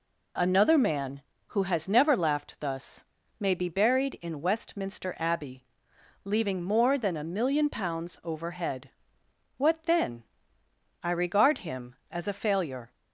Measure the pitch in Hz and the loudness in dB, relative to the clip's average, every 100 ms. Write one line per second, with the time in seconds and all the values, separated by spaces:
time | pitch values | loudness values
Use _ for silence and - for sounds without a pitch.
0 | _ _ _ - 180 185 220 320 220 147 | _ _ _ -2 2 4 6 6 4 0
1 | 135 139 _ _ _ 202 185 170 185 220 | -4 -8 _ _ _ -2 0 0 2 4
2 | 294 233 160 147 - - 147 135 - - | 4 4 2 0 -4 -6 -4 -4 -8 -18
3 | _ _ _ _ 196 175 180 180 220 262 | _ _ _ _ -2 0 0 2 2 2
4 | 277 - 170 151 165 226 - - 190 - | 0 -4 -8 -2 0 -2 -4 -6 -6 -4
5 | 185 - 165 170 143 131 _ _ _ _ | -8 -4 -2 -2 -4 -12 _ _ _ _
6 | - _ 196 214 208 190 175 220 240 277 | -20 _ -2 0 0 -2 0 2 2 2
7 | 220 160 160 185 254 285 294 220 185 165 | 0 -2 -4 -2 0 2 0 0 -4 -4
8 | 170 - 175 156 170 165 165 131 131 _ | -6 -8 -8 -6 -6 -4 -4 -4 -10 _
9 | _ _ _ _ _ _ 285 320 - 339 | _ _ _ _ _ _ 0 0 0 2
10 | 160 117 - _ _ _ _ _ _ _ | 0 -6 -16 _ _ _ _ _ _ _
11 | 175 175 175 202 262 285 180 131 123 - | -4 -2 0 4 4 2 -6 -8 -10 -18
12 | _ 175 175 196 220 196 165 127 117 _ | _ -8 -6 -4 0 0 0 -6 -12 _
13 | _ | _